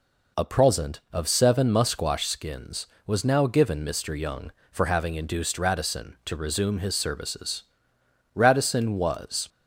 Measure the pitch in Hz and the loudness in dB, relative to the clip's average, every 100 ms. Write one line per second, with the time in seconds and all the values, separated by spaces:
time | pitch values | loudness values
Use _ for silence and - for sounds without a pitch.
0 | _ _ _ - 85 - 135 95 73 - | _ _ _ -4 -2 6 6 6 -4 -8
1 | _ 87 80 - 123 120 131 107 117 - | _ -6 -2 4 4 4 4 4 2 0
2 | 80 71 - - 78 67 - - - _ | -2 -2 -4 -6 -8 -10 -10 -12 -12 _
3 | - 104 127 139 139 147 - 78 76 73 | -4 -2 2 2 4 4 4 2 -4 -6
4 | - 73 76 65 - _ _ - 82 87 | -6 -6 -4 -6 -12 _ _ -2 2 2
5 | 82 80 78 85 80 - 90 87 85 67 | 0 -4 -4 -4 -4 -2 0 0 -4 -6
6 | 55 - - 76 76 - 101 98 98 - | -10 -14 -10 -6 -4 -2 0 -2 -4 -4
7 | 80 73 - - - - _ _ _ _ | -4 -6 -8 -10 -8 -10 _ _ _ _
8 | _ _ _ - 123 135 - 127 117 101 | _ _ _ 4 6 6 2 -2 -2 0
9 | 85 - - - - _ | -2 -2 -6 -8 -8 _